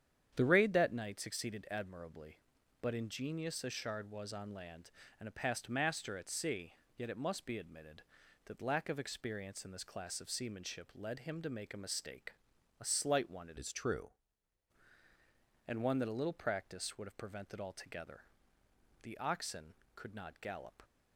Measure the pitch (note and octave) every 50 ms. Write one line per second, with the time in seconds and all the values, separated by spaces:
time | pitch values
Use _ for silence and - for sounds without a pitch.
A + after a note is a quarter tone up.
0 | _ _ _ _ _ _ - - B2+ C3 F3 G3 G#3+ G#3+ F3 F3 E3+ - G#2+ A#2
1 | A2 G#2 G2+ - - - - - - A#2 G#2 G#2 F#2+ - G2+ G#2+ G2+ F#2+ F#2 F2
2 | E2+ E2 D#2+ E2 D2+ D#2 D#2+ - _ _ _ _ _ _ _ _ - A#2+ A#2 A#2
3 | A2+ G#2+ - - B2+ D3 D#3+ D#3+ D#3+ E3 D#3+ - - B2+ - - - A2+ G#2+ G#2+
4 | G#2 G#2 G#2 G#2+ G#2 G#2 G#2+ G2+ G2+ G#2 G2+ G2 F2+ E2+ E2+ E2+ F2+ - - -
5 | - - - - A2 A2 - - - B2+ A#2+ - - - A#2+ C3 D3+ D#3+ D#3+ -
6 | - - G2+ F#2 F2 - - - - E3 B2 F#2+ F2 - - - _ _ - -
7 | A#2+ A2+ G2+ G#2+ C#3 E3+ G3 - - - A#2 G#2+ F2 E2+ E2 D#2+ D#2 D#2 D2+ E2
8 | - _ - - - - - _ _ - - - - B2 C#3+ D#3+ - - D3+ C#3
9 | B2+ - - - - A#2+ G#2+ G#2 G2 F#2+ G2 - - F#2+ F#2+ F2+ - - - G2+
10 | F2+ F2 - - F#2+ - - - B2+ A#2 G#2 F#2 F2+ - - - F2 - - -
11 | G2+ G#2+ B2 C3+ C3 D#3+ D3+ E3 E3 D#3 B2+ G#2+ G#2 - - G#2 G2 F#2 - -
12 | - - C2 B1+ _ - - _ _ _ _ _ _ _ _ _ A#2 - - -
13 | - C#3+ C#3+ C#3 - - F#2 F2+ E2+ E2 D#2+ D2+ D2+ - - - - B2 F#2+ A#1
14 | - - _ _ _ _ _ _ _ _ _ _ _ _ _ _ - - - -
15 | - - - _ - _ _ _ _ _ _ _ _ - A#2 A2+ A2+ C3 C3 C3
16 | B2 A2 A2 A#2+ C#3+ E3+ - - - A#2 G#2 F#2+ - - - F2+ - - - -
17 | G#2 G2+ - - - G2+ G2 G2+ G2 - - G2+ G2+ F#2+ F#2 - - - - E2+
18 | E2 E2 D2+ - - - - _ _ - _ _ _ _ _ _ - _ - -
19 | - A#2 G#2+ - A#2+ D3 F3 - - - - F2 D#2 D#2 G2 - - - _ -
20 | - A2 G2+ G#2+ F#2 D#2+ - - - G2+ F#2+ D#2+ B1 - - - - _ _ _
21 | _ _ _